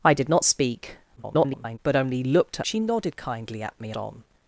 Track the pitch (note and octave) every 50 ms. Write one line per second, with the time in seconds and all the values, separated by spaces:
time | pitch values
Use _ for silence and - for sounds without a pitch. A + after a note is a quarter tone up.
0 | - E3 D3 C#3 C3 D3 D#3+ F3 - - - - C#3+ B2 A#2 - - - - -
1 | _ _ _ - A2+ G#2+ - - D3 C#3 C3+ - A#2+ A2+ A#2 - _ D3 C3+ C#3
2 | C3 C3 B2+ B2 B2+ C3 C3+ F3+ - _ - - - - - A3 A3 A3 A#3 A3+
3 | - E3+ - - - - A#2+ A2+ A2+ A2 A2 A2 G#2+ - _ _ A#2 A2 G#2+ A2
4 | G#2 G#2+ G#2 A#2 A2+ _ _ _ _